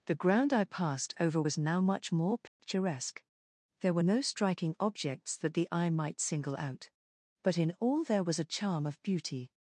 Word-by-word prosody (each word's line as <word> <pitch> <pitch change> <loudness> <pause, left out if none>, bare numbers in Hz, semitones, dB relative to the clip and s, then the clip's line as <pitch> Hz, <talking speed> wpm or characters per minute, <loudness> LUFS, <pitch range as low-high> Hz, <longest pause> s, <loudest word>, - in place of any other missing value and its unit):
The 170 - +1
ground 200 - +4
I 235 -6 +5
passed 165 -8 -2
over 165 -2 +2
was 155 0 0
now 160 +4 +2
much 195 0 +1
more 175 +8 +2
picturesque. 185 - -4 0.6
There 185 -3 +3
were 170 0 +3
no 200 +8 +4
striking 185 - 0
objects 190 -10 -2
that 160 -1 -2
the 170 0 +1
eye 170 0 +2
might 155 -2 -1
single 145 -4 -1
out; 135 -2 -8 0.5
but 185 -2 +3
in 165 0 +2
all 265 +7 +2
there 210 - +2
was 170 -1 0
a - - 0
charm 160 -2 -2
of 145 - -8
beauty. 145 -9 -3
170 Hz, 185 wpm, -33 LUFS, 155-195 Hz, 0.6 s, I